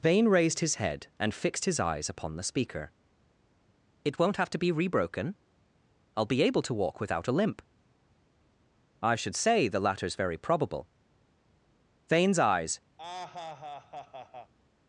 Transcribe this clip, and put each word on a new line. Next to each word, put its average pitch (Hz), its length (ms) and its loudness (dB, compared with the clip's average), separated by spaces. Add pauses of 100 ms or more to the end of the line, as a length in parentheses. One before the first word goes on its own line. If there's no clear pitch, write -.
Vane 190 260 6
raised 175 320 4
his 165 160 0
head 78 320 -4 (120)
and 107 140 0
fixed - 320 -4
his 175 140 0
eyes 80 300 -2
upon 80 260 -8
the 90 140 -6
speaker. 80 420 -4 (1120)
"It 143 140 -2
won't 180 200 2
have 185 120 -2
to - 80 -6
be 175 140 0
rebroken? 151 640 0 (840)
I'll 107 160 0
be 127 80 2
able 175 220 2
to - 100 -4
walk 98 260 -2
without 87 280 -4
a 123 100 0
limp?" 196 240 0 (1400)
"I 117 140 2
should 107 200 -6
say 220 320 2
the 98 120 0
latter's 95 360 0
very 90 240 -2
probable." 117 520 -2 (1160)
Vane's 175 320 4
eyes 92 400 2 (2000)